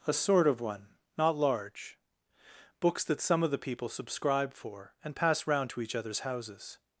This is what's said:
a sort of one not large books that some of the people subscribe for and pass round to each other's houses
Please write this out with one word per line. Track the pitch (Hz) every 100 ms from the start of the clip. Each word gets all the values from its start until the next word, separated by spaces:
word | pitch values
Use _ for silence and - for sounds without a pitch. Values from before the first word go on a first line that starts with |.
| -
a |
sort | 143 - 190 151
of | 120
one | 117 101 101 _ _
not | - 160
large | 151 143 117 101 - - - _ _ _ _ - - - _
books | 175 170
that | - 147
some | - 165
of | 160
the | 139
people | 139 120 120
subscribe | - 117 - 143 139 139
for | - 113 101 98 _
and | 156
pass | 147 165 151
round | - 143 131
to | -
each | 113
other's | 120 110 104
houses | 131 123 107 101 - - _ _